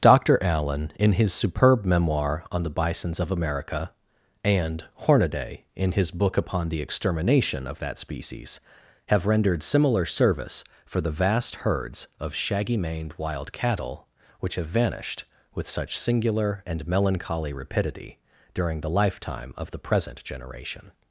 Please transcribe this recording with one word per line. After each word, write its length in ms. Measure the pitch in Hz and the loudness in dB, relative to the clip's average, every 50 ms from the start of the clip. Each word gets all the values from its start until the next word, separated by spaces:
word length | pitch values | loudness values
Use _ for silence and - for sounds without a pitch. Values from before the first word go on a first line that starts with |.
Doctor 420 | - 117 120 135 - - 139 - - | 10 8 8 8 6 4 2 4 4
Allen, 480 | 90 82 76 76 71 71 73 76 76 - | 0 0 0 0 -2 -2 -2 -4 -6 0
in 160 | - 107 107 | 2 4 4
his 200 | 98 90 113 98 | 6 4 4 4
superb 540 | - - - 92 - - 131 131 131 117 98 | 4 2 2 0 2 6 6 6 6 6 4
memoir 580 | 92 90 87 87 80 76 73 73 71 73 85 - - | 2 4 4 4 2 0 0 0 -2 -2 -4 -6 -4
on 120 | - 87 85 | -4 -2 -2
the 80 | 78 | -2
bisons 480 | 73 90 82 85 85 - - 87 82 - | -2 0 0 0 -2 -2 -4 -4 -2 -2
of 100 | 87 80 | -2 -2
America, 640 | 95 85 82 78 71 69 69 - 80 78 80 - _ _ _ _ _ _ _ _ _ _ - | 0 -2 0 -2 -2 -4 -6 -6 -6 -6 -6 -8 _ _ _ _ _ _ _ _ _ _ 0
and 400 | 104 101 92 82 80 80 80 - - _ | 2 2 2 0 -2 -4 -6 -8 -14 _
Hornaday, 720 | - - - 147 127 90 76 73 71 65 - - - _ _ _ | -2 4 4 6 6 4 2 0 -4 -6 -8 -10 -14 _ _ _
in 160 | - 95 92 | -2 -2 0
his 180 | 82 104 92 82 | 2 0 0 0
book 280 | - 87 101 92 - | 0 0 0 2 2
upon 320 | 104 90 - - 90 85 82 | 0 -2 0 -4 -4 -2 -2
the 120 | 82 78 | -4 -4
extermination 880 | 73 - - - - 98 87 82 85 104 143 143 - - - 69 65 | -4 -4 -6 -2 0 0 0 0 2 2 2 2 2 0 -4 -6 -6
of 100 | 64 71 | -8 -8
that 220 | - - 69 60 - | -6 -8 -8 -6 -6
species, 600 | - - 76 62 - - - 57 57 - - - _ _ - - - _ _ _ _ - | -6 -6 -6 -6 -6 -6 -8 -8 -8 -10 -10 -10 _ _ -20 -20 -20 _ _ _ _ 2
have 180 | 107 98 87 | 2 2 4
rendered 340 | 101 107 107 104 98 87 80 | 4 2 4 4 2 2 2
similar 460 | - - - 147 151 139 120 98 85 | 0 2 4 4 4 4 2 2 0
service 560 | - - - 131 107 85 71 60 - - - - - _ _ _ | 0 2 4 4 4 4 2 -4 -6 -6 -8 -8 -10 _ _ _
for 140 | _ - 92 | _ -4 -2
the 100 | 80 82 | -2 -2
vast 460 | 76 78 92 95 107 117 - - - | 0 2 2 2 2 2 0 -2 -6
herds 500 | - - 110 85 67 58 57 62 - - - _ _ | -2 -2 0 0 0 -4 -8 -8 -10 -10 -10 _ _
of 140 | 76 76 - | -8 -6 -4
shaggy 440 | - - - 104 98 104 110 120 | -4 -4 -2 -2 -2 0 0 -2
maned 360 | 107 87 80 82 80 80 76 - - | -2 -2 -2 -4 -4 -6 -8 -6 -6
wild 340 | 80 78 76 69 71 - - | -4 -4 -4 -6 -8 -10 -8
cattle 540 | - - 123 113 - 65 62 67 - _ _ _ _ _ _ _ _ | -2 -2 -2 0 -2 -4 -8 -8 -12 _ _ _ _ _ _ _ _
which 160 | - 92 - | -6 -4 -4
have 100 | 92 82 | -4 -6
vanished 600 | 78 87 113 120 101 65 52 - - - - - _ _ _ _ _ _ | 0 0 2 2 2 0 -4 -8 -10 -10 -10 -12 _ _ _ _ _ _
with 160 | - 82 - | -6 -4 -4
such 260 | - - 71 - - | -4 -4 -4 -2 -4
singular 680 | - - - 120 117 110 117 107 110 107 104 101 98 _ | -2 0 2 2 2 2 2 0 0 0 0 -2 -4 _
and 220 | - 87 80 73 | -6 -6 -4 -2
melancholy 680 | 80 90 98 101 98 95 90 - - 82 80 80 73 71 | 0 2 2 4 2 2 0 -2 -4 -4 -4 -2 -4 -6
rapidity 640 | 67 69 - - 107 82 76 - - - - - _ _ _ _ _ _ _ _ | -8 -8 -2 -2 0 0 0 -4 -8 -14 -14 -16 _ _ _ _ _ _ _ _
during 260 | - 87 85 80 78 | -2 -2 -2 -2 -4
the 80 | 76 78 | -4 0
lifetime 640 | 82 98 104 98 - - - - 67 57 60 62 - | 2 2 2 2 0 -2 -8 -8 -8 -8 -10 -12 -8
of 140 | - 80 - | -10 -8 -8
the 100 | - 73 | -8 -12
present 440 | - - 110 98 - - 60 - - | -2 0 0 0 0 -4 -10 -12 -12
generation. 680 | - 67 65 62 64 62 62 62 - - - - - _ _ _ _ | -10 -10 -10 -10 -12 -12 -12 -10 -10 -12 -12 -14 -20 _ _ _ _